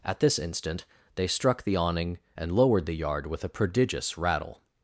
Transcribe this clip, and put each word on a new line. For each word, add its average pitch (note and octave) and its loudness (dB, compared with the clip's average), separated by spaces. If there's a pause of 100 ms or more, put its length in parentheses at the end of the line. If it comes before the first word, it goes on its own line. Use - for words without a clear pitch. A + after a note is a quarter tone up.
At F#2 -4
this D3+ 4
instant E2+ -4 (300)
they F#2 0
struck - 0
the G2 2
awning E2+ 0 (180)
and E2 -4
lowered G#2+ 4
the E2 -4
yard D2+ -4
with D#2 -6
a F2 -6
prodigious G2 0
rattle. E2 -2 (220)